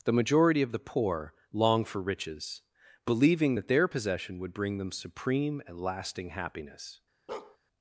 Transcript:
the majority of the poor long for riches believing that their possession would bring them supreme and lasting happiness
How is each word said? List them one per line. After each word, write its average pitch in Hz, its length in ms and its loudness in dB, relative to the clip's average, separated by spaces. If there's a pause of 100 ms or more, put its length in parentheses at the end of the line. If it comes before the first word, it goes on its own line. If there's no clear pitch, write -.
the 117 100 2
majority 143 500 4
of 120 80 -2
the 113 80 -6
poor 87 540 -2 (200)
long 113 320 4
for - 160 -6
riches 87 600 -6 (440)
believing 143 500 4
that 101 120 -2
their 156 220 4
possession 98 520 -4
would 90 140 -6
bring 101 240 -2
them 95 140 -4
supreme 139 760 -4
and 87 140 -12
lasting 92 500 -6
happiness 82 720 -10 (800)